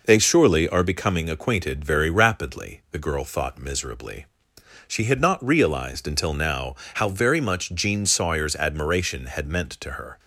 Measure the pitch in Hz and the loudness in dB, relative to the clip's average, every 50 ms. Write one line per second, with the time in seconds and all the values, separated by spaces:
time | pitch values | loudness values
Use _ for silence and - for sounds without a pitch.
0 | _ - 110 107 - - - 170 156 110 82 78 82 - 87 90 90 92 87 - | _ 6 6 6 6 6 6 8 8 8 6 4 2 2 2 2 2 2 -2 0
1 | - 107 92 85 80 82 80 76 - - 120 95 - 76 67 71 73 73 76 76 | -2 0 0 0 -2 -2 -6 -4 -2 -2 -2 -2 -2 -4 -6 -6 -2 0 0 2
2 | 78 82 82 104 113 113 110 - 76 - - - 50 - - - _ _ - 80 | 2 2 4 4 4 4 2 -2 -8 -10 -8 -12 -14 -14 -16 -18 _ _ -12 -6
3 | 76 76 71 69 67 - - - 65 65 - - 64 71 69 - - 64 58 57 | -6 -4 -4 -4 -6 -4 -4 -4 -4 -4 -6 -10 -10 -6 -6 -6 -6 -6 -12 -12
4 | - 53 50 - - _ _ _ _ _ _ - _ - - - - _ - - | -12 -14 -14 -14 -18 _ _ _ _ _ _ -20 _ -20 -20 -20 -14 _ -4 -2
5 | 110 113 139 131 151 180 190 - 123 123 160 160 110 78 73 65 64 64 64 - | 2 2 2 4 4 2 2 0 0 2 4 4 4 4 2 -2 -6 -6 -10 -8
6 | - - 76 - 90 82 76 71 78 78 71 65 65 64 67 - - - - - | -6 -4 -4 -2 -2 -2 -2 -2 -2 -2 -2 -4 -6 -8 -10 -12 -18 -12 -4 -2
7 | 107 101 95 95 120 123 151 165 139 101 90 90 - - 90 85 - 104 104 104 | -2 -2 0 2 2 2 4 2 2 0 -2 -2 -4 -6 -4 -2 -2 0 0 0
8 | 101 95 - - 98 85 82 78 78 78 76 73 76 76 73 76 76 78 87 92 | 2 0 2 2 2 0 0 0 0 -2 -2 -2 -2 -2 -2 -2 -2 0 0 0
9 | 87 - - 64 64 64 - 78 73 71 82 90 90 90 - _ - - - - | 0 -2 -6 -8 -10 -10 -8 -8 -6 -4 -4 -4 -4 -6 -10 _ -12 -12 -10 -10
10 | - - - _ _ | -12 -14 -16 _ _